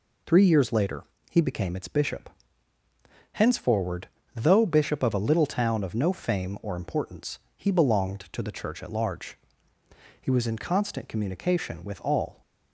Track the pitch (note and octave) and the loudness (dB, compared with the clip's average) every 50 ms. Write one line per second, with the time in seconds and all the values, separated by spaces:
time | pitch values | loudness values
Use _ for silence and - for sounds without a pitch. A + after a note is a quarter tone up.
0 | _ _ _ _ _ - E3 F#3 G3+ F#3 D#3+ D3+ B2+ - A#2+ A2 G2+ F#2+ - D2 | _ _ _ _ _ 4 6 6 8 8 6 6 4 4 2 0 0 0 -2 -8
1 | - _ _ _ _ _ _ E3+ D#3 B2+ - - G2+ F2 F2 F#2+ - - _ D3 | -10 _ _ _ _ _ _ 2 2 2 -2 -2 -4 -2 -4 -6 -8 -2 _ 0
2 | D3 - - - - - _ _ _ _ _ _ _ _ _ _ _ _ _ _ | 0 0 -4 -8 -12 -18 _ _ _ _ _ _ _ _ _ _ _ _ _ _
3 | _ _ _ - _ _ _ - G#3+ B3 A#3+ - - B2+ A2+ G2+ F2+ F2+ F2 F2 | _ _ _ -20 _ _ _ 2 4 4 4 2 2 2 2 2 2 -2 -4 -6
4 | - - _ _ _ _ _ A#2 A2+ D3+ F#3 A3 A#3 F3 D3 D#3 D3 - D3 C#3 | -8 -12 _ _ _ _ _ 0 4 4 6 6 4 4 2 2 2 2 -2 0
5 | C3 A#2 G#2 G2 G#2 A#2+ D#3 E3+ D#3 - - - A#2+ A2+ A2+ G#2+ G2+ F2 G2 A2+ | 0 0 0 0 0 2 2 2 2 0 0 -2 0 0 0 0 -2 -2 -2 -2
6 | C#3 F3 F#3 - - - G#2+ F#2+ F#2 F#2 G2+ - - G#2 F2+ F2+ F2 - - D#3 | -2 -2 -2 -2 -2 -2 -2 -2 -2 -4 -6 -8 -6 -6 -6 -6 -6 -4 -4 -4
7 | - _ F2 E2 - - - - _ _ _ _ - G3+ F#3 F3+ D3+ B2+ A2 G2+ | -4 _ -10 -14 -12 -14 -14 -14 _ _ _ _ -4 0 2 2 4 4 2 2
8 | F#2+ F#2+ G2 G2 - - - - G2 G#2 - - - E2 D#2 - D#2 - A2 A2 | 0 -2 -6 -8 -12 -10 -10 -8 -8 -8 -8 -8 -8 -8 -8 -10 -12 -8 -4 -4
9 | A2+ G2+ F2 D#2+ - - - _ _ _ _ _ _ _ _ _ _ _ - _ | -4 -4 -4 -8 -12 -16 -18 _ _ _ _ _ _ _ _ _ _ _ -20 _
10 | - - _ _ _ - C3 B2 A2+ A#2 A2 G#2+ - - F3 G3 G3+ - - - | -20 -20 _ _ _ 0 0 0 0 -2 -4 -4 -4 -2 0 0 -2 -2 -6 -10
11 | - - - A2 G#2 F#2+ F#2 - - F3+ F3+ E3+ - - F2+ E2 E2+ G2+ G2 - | -10 -6 -4 -4 -4 -4 -6 -4 -2 -2 -2 -2 -2 -6 -10 -10 -8 -10 -10 -6
12 | - C#3 D3+ A#2 E2 - - _ _ _ _ _ _ _ | -4 -2 -2 -2 -4 -6 -10 _ _ _ _ _ _ _